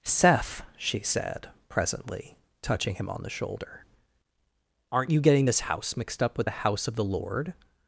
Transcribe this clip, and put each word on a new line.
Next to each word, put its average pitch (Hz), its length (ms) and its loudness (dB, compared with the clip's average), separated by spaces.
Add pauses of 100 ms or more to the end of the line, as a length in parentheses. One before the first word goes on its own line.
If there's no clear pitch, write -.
"Seth," - 600 2 (140)
she - 240 -4
said, - 480 -4 (200)
presently, - 680 -4 (240)
touching - 340 -2
him 95 140 -8
on 95 140 -8
the 98 60 -8
shoulder, - 560 -8 (1040)
"aren't 127 200 0
you 151 100 6
getting 143 240 8
this 123 180 4
house - 360 -4
mixed - 260 -4
up - 140 0
with 117 120 -2
the - 60 0
House - 380 -2
of 113 80 -6
the 110 80 0
Lord?" 110 500 -4 (340)